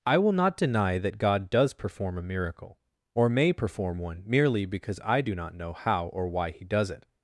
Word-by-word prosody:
I - - +6
will 210 +4 +5
not 190 -1 +3
deny 105 - +2
that 105 +3 -3
God 100 -3 +2
does 135 +6 +4
perform 95 -5 -6
a 85 - -6
miracle 90 -2 -6 0.3
or 120 0 +5
may 140 +9 +4
perform 95 - -4
one 85 +1 -9
merely 125 -4 +3
because 95 0 -6
I 115 +6 +3
do 110 -8 -2
not 85 -1 -8
know 85 -1 -9
how 85 +2 -1
or 90 0 -4
why 85 -2 -2
He 95 - -18
does 105 +1 0
it. - - -12
100 Hz, 215 wpm, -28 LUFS, 90-120 Hz, 0.3 s, I